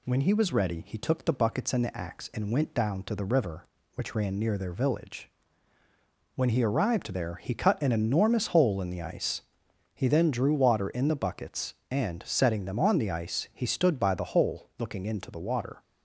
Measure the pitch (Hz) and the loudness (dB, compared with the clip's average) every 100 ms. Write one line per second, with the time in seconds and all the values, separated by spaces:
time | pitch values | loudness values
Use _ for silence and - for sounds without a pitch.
0 | - 127 139 208 190 120 92 85 - 110 | 0 2 2 2 2 2 2 -2 -6 -6
1 | - - - 139 113 - - 127 120 - | -2 0 0 2 0 0 -2 -2 -2 -4
2 | 92 - - 110 104 123 156 - 107 98 | -10 -10 -10 -6 -2 0 0 0 -2 -2
3 | - 101 98 131 101 80 - _ _ - | -4 -4 0 0 0 -8 -14 _ _ -8
4 | - 113 101 98 113 101 92 90 135 110 | -4 -2 0 0 -2 -2 -4 -2 0 -2
5 | - - - _ _ _ _ _ _ _ | -6 -16 -16 _ _ _ _ _ _ _
6 | _ _ _ - 127 117 113 120 214 226 | _ _ _ -2 2 4 2 2 2 0
7 | - 92 85 85 - 113 185 - 139 113 | -2 -4 -4 -6 -6 2 2 4 2 2
8 | 110 143 220 233 - 170 120 98 90 90 | 2 4 4 2 4 4 4 2 -2 -4
9 | 82 - - - _ _ _ _ _ - | -6 -6 -6 -8 _ _ _ _ _ -2
10 | 131 151 170 120 135 151 127 110 98 127 | 2 4 4 2 2 4 4 4 0 0
11 | 143 151 95 - - - - - _ 139 | 0 0 -2 -4 -10 -8 -10 -14 _ -4
12 | 107 85 - - 127 110 95 101 180 190 | -2 -4 -6 2 2 2 -2 0 2 2
13 | 107 85 87 - - - - - 180 135 | 0 -2 -4 -8 -8 -6 -4 0 0 2
14 | 101 92 92 180 110 78 - - 117 101 | 0 0 0 2 2 -2 -12 -8 -6 -4
15 | 101 107 - 82 95 123 98 - _ _ | -4 -6 -6 -8 -4 -4 -6 -14 _ _